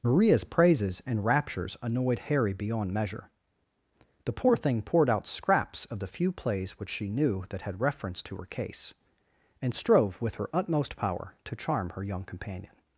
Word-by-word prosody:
Maria's 180 - +6
praises 150 - +4
and 110 -5 -1
raptures 115 -7 +1
annoyed 125 +1 +1
Harry 125 -9 +1
beyond 105 0 -3
measure. 105 -1 -4 1.0
The - - -2
poor 250 -2 +4
thing 125 -7 0
poured 150 +4 +4
out 105 -3 0
scraps - - +1
of 115 - -8
the 100 - -5
few 175 - -1
plays 95 - -4
which 105 -3 -8
she 105 - -3
knew 105 -4 0
that 100 -1 -7
had 100 -3 -7
reference 115 -10 -2
to - - -10
her - - -12
case, - - -5 0.7
and 125 -2 -1
strove 110 - +4
with 115 -2 -2
her - - -5
utmost 165 -4 0
power - - -4
to - - -8
charm 90 - -2
her 95 - -8
young 100 -2 -5
companion. 95 +1 -11
110 Hz, 175 wpm, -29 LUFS, 95-145 Hz, 1.0 s, Maria's